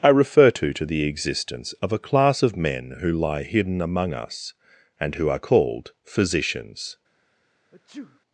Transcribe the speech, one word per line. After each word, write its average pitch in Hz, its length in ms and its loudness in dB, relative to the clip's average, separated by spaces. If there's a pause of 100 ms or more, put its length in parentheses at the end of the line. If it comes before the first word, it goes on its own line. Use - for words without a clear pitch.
I 151 60 8
refer 139 400 6
to 73 220 -2
to 78 140 -6
the 78 180 -2
existence 73 760 -6
of 98 100 -4
a 107 60 -4
class 139 440 2
of 113 140 0
men 65 460 -4
who 87 100 0
lie 78 300 -2
hidden 92 400 -2
among 90 320 -2
us, - 400 -12 (440)
and 76 160 -4
who 80 140 -2
are 69 120 -2
called 64 520 2 (140)
physicians. 71 960 -4 (1400)